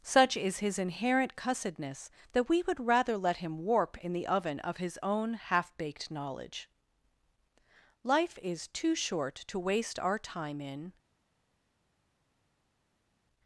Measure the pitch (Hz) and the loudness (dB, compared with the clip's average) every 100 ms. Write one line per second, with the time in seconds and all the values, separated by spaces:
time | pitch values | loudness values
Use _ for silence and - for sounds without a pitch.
0 | - 269 262 - 190 185 208 190 185 170 | 6 6 6 4 -2 0 -2 0 -4 -2
1 | 240 262 247 - 247 254 202 156 139 139 | 2 2 2 -2 -2 -2 -4 -6 -8 -8
2 | - - - 247 240 339 359 330 233 240 | -14 -20 -2 0 4 2 2 -2 4 4
3 | 247 214 185 175 170 156 180 226 185 - | 4 2 2 2 -2 -4 2 4 4 -2
4 | 175 175 - 190 175 143 - 170 180 - | -4 -2 0 0 0 -4 -4 -4 -6 -4
5 | 196 208 220 226 - 180 170 - 156 - | -2 0 -2 -6 0 0 0 -6 -8 -6
6 | - 151 143 135 - - - _ _ _ | -8 -6 -6 -6 -10 -12 -14 _ _ _
7 | _ _ _ _ _ _ _ - _ _ | _ _ _ _ _ _ _ -20 _ _
8 | 233 294 339 - 185 170 - - 330 320 | 2 4 2 -4 -6 -6 -6 0 0 2
9 | - 170 135 - - 196 180 208 226 - | 0 0 -2 -6 -8 -2 2 0 0 -2
10 | 180 214 - - 151 147 139 139 175 - | -2 -2 -4 -8 -6 -6 -8 -8 -10 -14
11 | _ _ _ _ _ _ _ _ _ _ | _ _ _ _ _ _ _ _ _ _
12 | _ _ _ _ _ _ _ _ _ _ | _ _ _ _ _ _ _ _ _ _
13 | _ _ _ _ | _ _ _ _